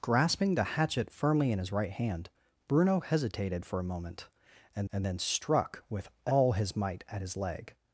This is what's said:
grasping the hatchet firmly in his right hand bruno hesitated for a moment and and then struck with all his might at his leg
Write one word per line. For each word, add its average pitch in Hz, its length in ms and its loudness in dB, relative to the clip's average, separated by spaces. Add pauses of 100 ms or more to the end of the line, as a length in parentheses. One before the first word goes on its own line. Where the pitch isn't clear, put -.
grasping 170 540 4
the 117 80 2
hatchet 151 480 0
firmly 147 400 2
in 101 80 0
his 92 120 -4
right 101 200 0
hand 98 400 -4 (360)
bruno 180 340 4
hesitated 101 640 -2
for 95 140 -2
a 90 40 -2
moment 87 460 -6 (460)
and 101 160 -2
and 98 140 0
then 92 140 -2
struck - 720 -2
with 98 180 -6 (160)
all 135 280 4
his 95 220 0
might 98 320 -2
at 95 140 -6
his 92 160 -8
leg 95 400 -6 (180)